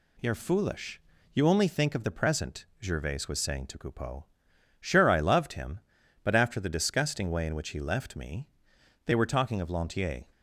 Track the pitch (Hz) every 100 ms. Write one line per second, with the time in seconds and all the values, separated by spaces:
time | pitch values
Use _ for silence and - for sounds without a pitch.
0 | _ - 120 110 - 185 160 - - -
1 | _ _ _ - 151 202 190 - 147 135
2 | 110 - 127 151 67 - - _ 95 80
3 | 73 69 - 71 - 69 65 - - -
4 | 64 65 - _ _ _ _ _ - 180
5 | 160 85 78 156 156 - 65 92 _ _
6 | _ _ - 110 120 - 92 80 - -
7 | 147 - 92 82 80 78 76 76 71 117
8 | - 73 62 87 147 _ _ _ _ _
9 | - 117 117 135 131 104 82 87 85 -
10 | 90 64 - _